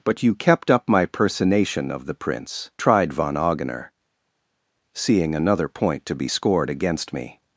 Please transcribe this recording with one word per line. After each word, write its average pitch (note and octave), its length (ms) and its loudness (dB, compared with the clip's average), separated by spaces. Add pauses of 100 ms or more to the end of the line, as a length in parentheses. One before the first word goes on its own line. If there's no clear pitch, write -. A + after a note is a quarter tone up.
"But - 200 -2
you A#2 100 4
kept - 380 2
up B2+ 180 2
my F#2+ 160 6
personation F#2+ 840 0
of C2+ 140 -8
the D2 80 -8
Prince," - 640 -8
tried G2 360 2
von D2 220 -2
Augener, D2 540 -4 (1040)
seeing E2+ 400 2
another E2+ 340 0
point - 380 -4
to - 80 -4
be C2+ 140 -6
scored E2 440 0
against D2+ 440 -4
me. B1 260 -10 (160)